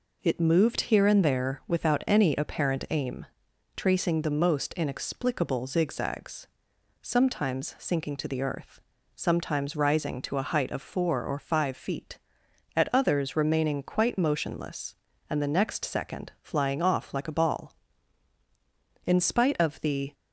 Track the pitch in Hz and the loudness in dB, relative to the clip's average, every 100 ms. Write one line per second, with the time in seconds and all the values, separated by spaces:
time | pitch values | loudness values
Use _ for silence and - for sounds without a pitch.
0 | _ _ 185 - 165 165 226 - - 208 | _ _ -2 2 4 6 4 2 2 4
1 | 202 208 165 131 127 143 - 170 160 147 | 6 4 4 2 -2 -6 -4 0 2 2
2 | - 214 185 - 147 - 143 135 - 156 | 4 4 4 2 -2 -2 0 0 -2 -2
3 | 127 127 - _ _ _ _ - 185 185 | -2 -6 -12 _ _ _ _ -4 0 2
4 | - 160 151 147 175 143 - - 151 - | 2 0 0 2 2 2 -2 -4 -4 -4
5 | - - 247 - 160 127 131 170 160 - | -10 -4 -4 0 -2 0 0 0 0 -2
6 | 82 - - - - _ _ _ _ _ | -4 -6 -10 -16 -18 _ _ _ _ _
7 | - 247 254 - 139 131 131 - - 170 | -2 2 2 0 -4 -4 -6 -12 -4 -2
8 | 151 143 139 127 135 - - - _ _ | -2 -6 -4 -4 -4 -4 -10 -20 _ _
9 | _ - - 170 - 143 139 151 147 156 | _ -4 0 0 0 -2 -2 0 0 0
10 | 139 139 - 139 135 156 131 - - 185 | -2 -8 -4 -4 -2 -2 -2 -6 -6 -2
11 | 175 131 - 143 - 160 143 - - 165 | 0 0 -2 -6 -2 -2 0 -4 -6 -6
12 | _ - _ _ _ _ _ - 156 262 | _ -20 _ _ _ _ _ -2 2 2
13 | 262 143 135 156 151 160 156 143 - - | 2 2 0 0 2 2 2 -2 -4 0
14 | 226 196 160 147 - - - - - _ | 0 2 0 0 -4 -8 -10 -12 -14 _
15 | _ _ _ 147 143 156 214 - - - | _ _ _ -2 0 0 0 -4 -6 -6
16 | - 71 - _ - 156 139 139 175 143 | -6 -10 -10 _ -4 0 0 0 0 0
17 | - 139 156 160 160 - - _ _ _ | -2 -6 -4 0 0 -2 -8 _ _ _
18 | _ _ _ _ _ _ _ _ _ _ | _ _ _ _ _ _ _ _ _ _
19 | - 180 - - 262 - 160 - 156 139 | 2 2 2 2 2 2 0 0 -2 -2
20 | 139 _ _ | -6 _ _